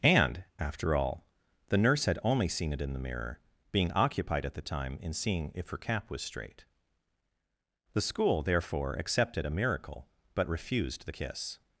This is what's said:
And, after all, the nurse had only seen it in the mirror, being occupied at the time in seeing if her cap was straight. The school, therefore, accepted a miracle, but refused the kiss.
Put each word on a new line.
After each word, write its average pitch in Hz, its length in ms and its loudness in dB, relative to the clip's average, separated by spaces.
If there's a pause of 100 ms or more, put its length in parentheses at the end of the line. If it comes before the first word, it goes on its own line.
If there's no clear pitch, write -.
And, 92 420 6 (140)
after 78 360 0
all, 67 300 0 (440)
the 104 80 4
nurse 127 280 4
had 87 180 2
only 117 240 4
seen 80 260 -2
it 69 80 -4
in 69 120 -2
the 65 60 -4
mirror, 60 400 -6 (320)
being 90 220 2
occupied 92 520 0
at 69 100 -6
the 80 60 -4
time 67 400 -6
in 80 120 -4
seeing 85 400 -2
if - 160 -8
her - 80 -6
cap - 320 -6
was - 120 -6
straight. - 440 -12 (1300)
The 104 80 2
school, 139 400 2
therefore, 78 520 0
accepted - 540 0
a 76 60 -2
miracle, 90 560 -2 (280)
but 92 120 2
refused 82 580 -2
the - 80 -8
kiss. - 480 -8 (220)